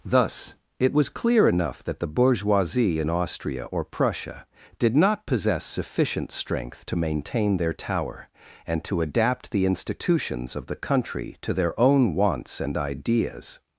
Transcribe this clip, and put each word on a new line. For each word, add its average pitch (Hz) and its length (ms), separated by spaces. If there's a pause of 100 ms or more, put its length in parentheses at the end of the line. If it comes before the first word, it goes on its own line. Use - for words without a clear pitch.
Thus, - 520 (240)
it 127 140
was 143 160
clear 233 380
enough 87 360
that - 160
the 85 80
bourgeoisie 101 920
in 78 100
Austria 80 560
or 82 200
Prussia - 600 (340)
did 113 160
not 196 320
possess 95 360
sufficient - 680
strength - 560
to - 80
maintain 85 640
their 82 160
tower, 80 580 (360)
and 82 180
to 85 180
adapt 113 500
the 95 140
institutions 92 880
of 65 120
the - 80
country - 680
to - 100
their 85 260
own 123 360
wants 82 480
and 71 160
ideas. 71 840 (180)